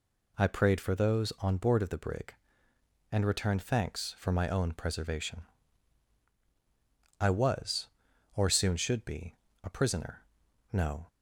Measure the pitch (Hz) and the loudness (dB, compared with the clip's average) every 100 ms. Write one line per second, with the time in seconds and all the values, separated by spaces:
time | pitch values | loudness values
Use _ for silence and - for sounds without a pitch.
0 | _ _ _ - 98 - 101 95 - 92 | _ _ _ 0 0 4 4 4 0 2
1 | 107 113 107 - 98 92 120 117 95 76 | 2 2 -2 -2 0 2 2 2 0 -4
2 | - - - - _ _ _ _ _ _ | -6 -8 -12 -18 _ _ _ _ _ _
3 | _ 107 101 101 107 98 - 123 87 - | _ 0 2 0 0 0 0 0 0 -6
4 | - - - 90 87 95 85 82 87 82 | -10 -6 0 0 2 0 -2 -2 -6 -4
5 | 80 78 - 85 - _ _ _ _ _ | -4 -4 -6 -10 -16 _ _ _ _ _
6 | _ _ _ _ _ _ _ _ _ _ | _ _ _ _ _ _ _ _ _ _
7 | _ _ 101 95 131 - - - - _ | _ _ 2 4 2 0 -4 -6 -6 _
8 | _ _ _ - 98 - 95 87 - 120 | _ _ _ 0 2 4 2 2 0 -2
9 | - 76 85 _ _ _ - - 135 87 | -4 -10 -10 _ _ _ -14 -2 0 0
10 | - - _ _ _ _ _ 101 78 71 | -6 -14 _ _ _ _ _ 0 0 -2
11 | 85 _ | -10 _